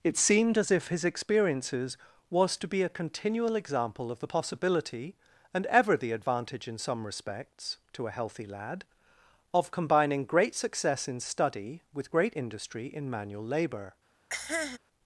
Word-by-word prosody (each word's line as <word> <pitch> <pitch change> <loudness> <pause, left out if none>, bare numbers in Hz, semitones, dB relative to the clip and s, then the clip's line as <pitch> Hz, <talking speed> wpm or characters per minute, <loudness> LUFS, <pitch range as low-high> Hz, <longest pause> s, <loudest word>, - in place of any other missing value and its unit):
It 165 - +2
seemed 225 +2 +7
as 210 -1 +3
if 180 -4 +4
his 175 0 -1
experiences 140 - +1 0.3
was 185 +1 +4
to 200 - -6
be 195 -1 +1
a 180 - +2
continual 210 +7 -1
example 120 - -2
of 120 - -8
the 150 - -6
possibility, 165 -2 -1 0.4
and 185 +1 0
ever 240 -3 +7
the 120 -2 -4
advantage 120 +3 -3
in 115 -2 -8
some 115 0 -3
respects, 100 - -7 0.2
to - - -5
a - - -6
healthy 115 -1 -6
lad, 105 - -9 0.7
of 175 0 +3
combining 150 -5 +4
great 170 +5 +4
success 155 - 0
in 130 -3 -5
study 125 +3 -2
with 140 -2 -7
great 175 +7 +3
industry 115 -2 -7
in 140 -2 -7
manual 105 -1 -7
labour. 120 - -2
150 Hz, 150 wpm, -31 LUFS, 120-180 Hz, 0.7 s, seemed